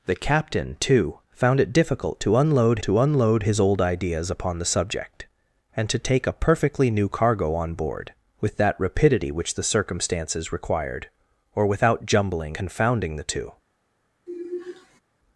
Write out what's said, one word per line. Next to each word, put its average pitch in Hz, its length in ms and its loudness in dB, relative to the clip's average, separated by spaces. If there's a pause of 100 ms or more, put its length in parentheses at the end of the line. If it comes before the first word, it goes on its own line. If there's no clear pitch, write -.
The 87 80 0
Captain, 110 640 -2
too, 101 400 2 (100)
found 127 300 2
it 120 140 0
difficult 127 480 0
to 107 160 2
unload 123 460 4
to 101 160 2
unload 120 440 2
his 107 180 0
old 98 220 4
ideas 87 480 -2
upon 87 280 -4
the 85 60 -6
subject, - 640 -4 (500)
and 107 140 -4
to 117 80 -2
take - 280 0
a - 60 -2
perfectly 143 580 2
new 104 180 2
cargo 95 460 0
on 82 200 -4
board, 64 400 -6 (260)
with - 160 -2
that 104 240 0
rapidity 92 500 2
which 82 240 -4
the 95 80 -6
circumstances 85 920 -4
required, 76 560 -4 (460)
or 107 120 2
without 107 400 2
jumbling 87 500 0
confounding 98 640 -2
the 73 80 -10
two. 60 280 -6 (1800)